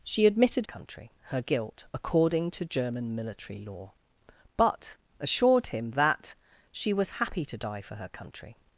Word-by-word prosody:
She 215 - +3
admitted 235 +2 +5
country 115 - -13
her 130 -2 -4
guilt 115 -3 -3
according 165 0 +1
to 180 - -3
German 120 -6 -3
military 110 -2 -8
law, 95 -2 -14 0.6
but - - +1 0.2
assured 250 0 +5
him 115 0 -6
that 145 +4 +2 0.4
"she 210 - -1
was 200 +3 +2
happy 190 -9 -2
to 120 -5 -7
die 105 -2 -7
for - - -14
her - - -10
country." - - -15
135 Hz, 150 wpm, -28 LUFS, -, 0.6 s, admitted